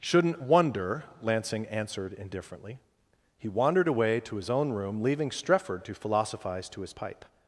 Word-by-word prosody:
"Shouldn't 170 -1 +3
wonder," 145 - +3 0.2
Lansing 110 0 -1
answered 105 -3 -5
indifferently. 95 +3 -12 0.6
He - - -9
wandered 160 - +3
away 115 -6 +3
to 110 - -10
his 100 +1 -7
own 135 +3 +1
room, 100 0 -4
leaving 140 +4 +1
Strefford 145 - +1
to 105 - -9
philosophize 105 -3 -2
to - - -12
his - - -9
pipe. - - -11
110 Hz, 155 wpm, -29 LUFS, 100-145 Hz, 0.6 s, Shouldn't